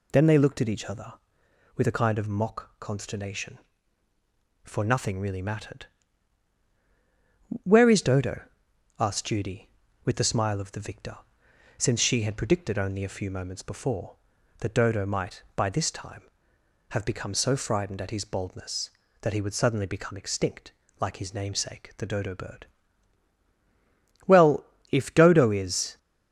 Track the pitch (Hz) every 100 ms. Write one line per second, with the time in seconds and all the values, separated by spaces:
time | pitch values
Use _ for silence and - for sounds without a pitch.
0 | _ 139 160 156 139 - 127 135 - 98
1 | - - _ _ _ _ _ - 123 -
2 | 117 107 101 101 110 - - _ - 104
3 | - 104 101 95 - 120 _ _ _ _
4 | _ _ _ _ _ _ - - 104 127
5 | - 95 101 92 95 110 - - - _
6 | _ _ _ _ _ _ _ _ _ _
7 | _ _ _ _ _ - - 220 240 214
8 | - 135 127 - - _ _ _ _ -
9 | 107 - - 107 98 90 - _ _ _
10 | - 123 120 117 107 101 98 110 101 -
11 | - - _ _ _ _ _ - - 117
12 | - 123 110 107 113 180 - 101 98 98
13 | 98 - 98 95 92 92 - 104 143 113
14 | 92 - _ _ _ _ 113 123 117 107
15 | 98 101 92 - _ - 101 117 - -
16 | - - _ _ _ _ _ _ _ 120
17 | 104 107 101 95 - 135 - 107 98 95
18 | 90 107 - 98 92 95 - - - _
19 | _ _ 110 104 101 - 123 110 98 101
20 | - 95 - - 160 - - _ _ _
21 | 98 - 92 104 98 92 - - - -
22 | 104 104 98 90 - - - _ _ _
23 | _ _ _ _ _ _ _ _ _ _
24 | _ _ - 185 156 139 - _ _ 135
25 | - - 165 160 117 101 92 - - -
26 | _ _ _